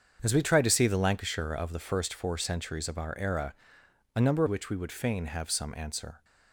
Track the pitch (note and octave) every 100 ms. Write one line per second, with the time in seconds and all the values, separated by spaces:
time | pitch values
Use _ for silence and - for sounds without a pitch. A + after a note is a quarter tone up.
0 | _ - A2+ C#3 D3 D#3+ A#2 - A#2+ G2
1 | F#2+ G2+ - - D#2+ D#2 E2 E2 - G2
2 | F2 - F#2 E2+ - F2 - D#2+ D#2 D#2+
3 | D#2+ - G2 E2+ C#2+ - - - _ _
4 | _ A#2 B2+ D3+ D#3 G2+ - G2 F2 -
5 | B2 G2+ D#2+ E2 D#2+ - D2 - D#2 -
6 | D2 D#2 _ _ _